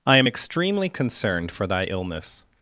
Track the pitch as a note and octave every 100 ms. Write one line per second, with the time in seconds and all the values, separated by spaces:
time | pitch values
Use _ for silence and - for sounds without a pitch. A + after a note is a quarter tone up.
0 | - C3+ C3 - - E3 F#3 G3+ F#3+ -
1 | B2+ - G#2+ F2 E2+ - F#2+ F#2 F#2 F#2
2 | F#2 D#2+ - - _ _